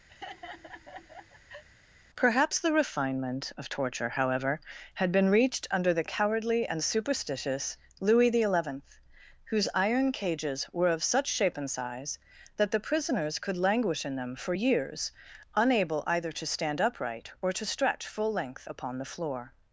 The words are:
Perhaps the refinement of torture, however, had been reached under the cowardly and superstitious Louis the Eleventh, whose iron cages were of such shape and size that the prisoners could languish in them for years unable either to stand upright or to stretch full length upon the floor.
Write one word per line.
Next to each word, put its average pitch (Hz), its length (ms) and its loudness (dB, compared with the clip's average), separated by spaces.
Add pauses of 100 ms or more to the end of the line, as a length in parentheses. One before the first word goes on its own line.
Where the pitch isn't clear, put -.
(2250)
Perhaps 254 440 2
the 320 140 2
refinement 135 840 0
of - 140 -10
torture, 127 400 -2
however, 131 500 0 (320)
had 185 180 2
been 190 200 6
reached 240 400 4
under 180 240 4
the 165 100 2
cowardly 220 640 0
and 156 160 -2
superstitious 147 920 -2 (260)
Louis 233 280 6
the 226 140 4
Eleventh, 160 560 -2 (460)
whose 208 280 0
iron 247 400 2
cages 156 580 -2
were 175 200 2
of 160 120 0
such 262 240 2
shape - 300 0
and 143 140 -4
size 127 480 -6 (380)
that 208 140 2
the 214 140 0
prisoners 202 540 0
could 190 180 -4
languish 190 480 2
in 139 100 -4
them 127 220 -6
for - 160 -4
years 180 600 0 (420)
unable 208 500 2
either 170 280 -2
to 156 140 -8
stand 151 340 -2
upright 123 600 -2
or 185 120 0
to 220 120 -4
stretch - 440 -2
full 214 240 -2
length 139 340 -6
upon 127 300 -8
the 135 140 -8
floor. 131 420 -6 (200)